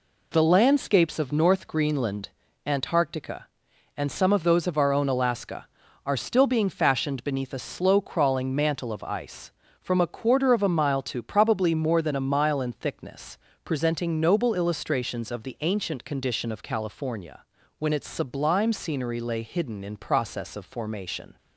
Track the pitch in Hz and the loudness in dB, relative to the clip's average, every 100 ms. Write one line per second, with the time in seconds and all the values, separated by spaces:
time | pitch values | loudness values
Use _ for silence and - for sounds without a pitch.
0 | _ _ _ 160 160 180 254 285 - 190 | _ _ _ 2 4 6 6 2 4 4
1 | 165 - 131 147 165 190 - 156 151 147 | 4 0 -2 2 4 2 0 -2 0 0
2 | 113 101 101 _ _ _ - 139 - 170 | -2 -2 -8 _ _ _ -4 -4 0 0
3 | 170 156 - 92 - _ _ _ _ - | 0 -4 -8 -12 -12 _ _ _ _ -4
4 | 143 - 190 202 160 170 175 151 143 139 | -4 2 2 4 4 2 2 0 2 2
5 | 139 127 123 120 - - - _ _ _ | 2 0 0 -2 -8 -12 -14 _ _ _
6 | - 135 - 247 269 240 196 - 151 131 | -4 -4 0 2 4 2 0 0 0 0
7 | 151 135 - 135 135 127 - - 185 196 | -2 -4 -4 -4 -4 -8 -10 0 4 4
8 | 196 - 143 131 131 135 151 143 120 107 | 2 0 2 2 0 0 0 -2 -6 -6
9 | - 98 71 - - _ _ _ - 185 | -6 -8 -8 -16 -20 _ _ _ -2 0
10 | 175 - 226 262 262 233 196 165 143 139 | 0 0 2 2 4 4 4 2 2 0
11 | - 127 - 202 214 190 180 160 156 165 | -2 -8 0 2 4 4 2 2 2 2
12 | 156 139 135 139 151 143 123 - 147 - | 2 -2 0 2 2 0 -2 -4 -6 -6
13 | 90 - - - _ _ - 156 160 165 | -16 -14 -18 -20 _ _ -6 0 0 0
14 | 170 160 160 202 240 180 170 170 - 135 | -2 0 2 4 2 0 0 -2 -2 -2
15 | 123 120 113 123 120 - 160 202 - 139 | -2 -6 -6 -6 -8 -4 -2 -2 -4 -8
16 | - 139 127 117 117 110 - 120 110 - | -6 -4 -2 -4 -4 -6 -4 -4 -4 -6
17 | 135 110 82 - _ _ _ _ 156 151 | -6 -6 -10 -18 _ _ _ _ -2 -2
18 | - - 135 139 151 185 226 214 - 139 | -4 -6 -6 -2 0 2 0 -2 -4 -4
19 | 123 120 120 117 113 175 139 104 101 107 | -2 -4 -4 -4 -4 -4 -4 -6 -8 -10
20 | - 139 113 104 92 104 - 120 110 107 | -2 0 0 -6 -8 -10 -10 -8 -6 -6
21 | 92 - - 92 _ | -8 -10 -12 -20 _